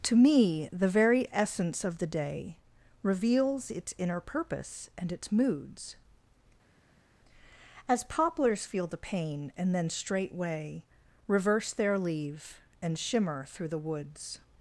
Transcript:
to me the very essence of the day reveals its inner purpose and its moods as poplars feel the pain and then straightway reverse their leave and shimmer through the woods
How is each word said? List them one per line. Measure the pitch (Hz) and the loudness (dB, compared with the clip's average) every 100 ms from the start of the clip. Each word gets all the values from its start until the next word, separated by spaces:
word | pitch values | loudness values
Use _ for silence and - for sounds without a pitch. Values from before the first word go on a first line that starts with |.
to | - | 6
me | 233 269 294 202 156 156 | 8 10 10 6 2 -4
the | 180 190 | 0 2
very | 202 220 240 - | 6 6 4 2
essence | - 208 - 175 - | 0 0 0 -4 -2
of | 190 170 | -6 -4
the | 170 | -4
day | 160 143 143 - 165 _ _ - _ | -4 -4 -6 -10 -14 _ _ -20 _
reveals | 196 190 226 254 269 277 - | -2 2 4 4 2 -2 -6
its | - - - | -8 -8 -4
inner | 180 175 | -2 -2
purpose | - 302 330 - - - - - | -4 -6 -4 -8 -8 -16 -16 -10
and | 180 | -8
its | 175 - | -8 -2
moods | 208 269 147 - - - - _ - _ _ _ _ _ _ _ _ _ _ - - - - - - - | 2 2 0 -8 -16 -18 -18 _ -20 _ _ _ _ _ _ _ _ _ _ -20 -20 -20 -20 -20 -14 0
as | 247 | 0
poplars | - - 330 330 254 208 - | 0 0 0 4 2 2 -4
feel | 196 170 | -4 -4
the | 165 | -6
pain | - 190 160 143 143 - | -6 -4 -4 -6 -8 -2
and | 185 | 0
then | 180 165 | 2 0
straightway | - - 190 190 180 175 156 151 160 - _ _ _ - | -4 -4 -2 -2 -4 -4 -4 -6 -12 -16 _ _ _ 0
reverse | 202 196 214 - | 2 4 0 0
their | - 202 196 | -2 0 2
leave | 175 156 147 151 - - - _ | 0 -4 -6 -10 -16 -20 -20 _
and | 170 160 | -4 -4
shimmer | - 233 185 143 131 | 0 0 0 -2 -10
through | - 165 | -8 -6
the | 160 | -4
woods | 156 151 143 - - - _ - | -4 -6 -8 -14 -16 -16 _ -20